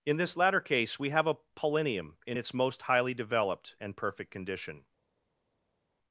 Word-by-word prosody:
In 150 0 +1
this 175 -1 +1
latter 185 +3 +5
case 115 -2 +1
we 140 0 -2
have 155 +1 +4
a 155 -1 +2 0.2
pollinium 150 - 0
in 125 0 -4
its 120 -1 -3
most 130 0 0
highly 125 0 +3
developed 115 -4 -1
and - - -9
perfect - - -5
condition. 95 -7 -8
125 Hz, 155 wpm, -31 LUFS, 110-155 Hz, 0.2 s, latter